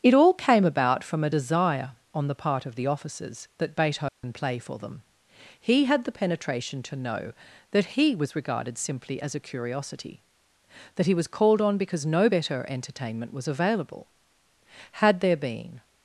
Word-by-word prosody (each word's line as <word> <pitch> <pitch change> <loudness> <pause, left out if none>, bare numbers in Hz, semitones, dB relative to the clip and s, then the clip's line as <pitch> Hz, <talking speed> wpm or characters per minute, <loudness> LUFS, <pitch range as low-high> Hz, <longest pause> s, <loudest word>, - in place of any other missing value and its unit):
It 250 0 +9
all 330 +7 +10
came 240 - +5
about 135 -5 +2
from 160 -2 -3
a 150 - +1
desire 150 -2 +1 0.2
on 145 -2 -2
the 140 - -2
part 135 -2 -2
of 125 - -11
the 125 +2 -4
officers 140 -4 -6
that 160 -1 -3
Beethoven 145 -5 -2
play 125 0 -4
for - - -11
them. - - -13 0.6
He 255 +5 +4
had 280 -2 +2
the - - -5
penetration 145 - -4
to 140 - -10
know 120 -6 -6 0.4
that 205 +3 +1
he 295 -1 +5
was 150 -4 -4
regarded 125 -5 -4
simply 135 -2 -5
as 145 0 -6
a 150 - -5
curiosity, 130 +2 -8 0.7
that 185 - 0
he 195 - +5
was 170 -2 0
called 215 0 +4
on 205 -1 +3
because 175 -6 -3
no 175 +9 +5
better 155 - +1
entertainment 125 -3 -8
was 135 +1 -8
available. 175 +10 -2 0.8
Had 210 -4 +4
there 180 -3 +4
been 130 -7 -8
150 Hz, 170 wpm, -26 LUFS, 130-190 Hz, 0.8 s, all